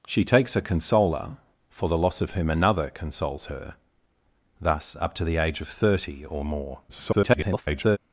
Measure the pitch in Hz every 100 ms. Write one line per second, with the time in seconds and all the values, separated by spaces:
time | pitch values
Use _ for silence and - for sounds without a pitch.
0 | - - 135 123 127 104 - 85 - 110
1 | 95 71 - - _ _ _ - 87 82
2 | 87 - 85 92 80 80 95 92 73 -
3 | 78 - 76 69 - 67 - - _ _
4 | _ _ _ _ _ _ 85 76 - -
5 | 82 - 82 82 80 78 - - 107 95
6 | - 69 73 76 73 76 69 65 _ -
7 | - - 98 123 - 87 - 76 110 101
8 | _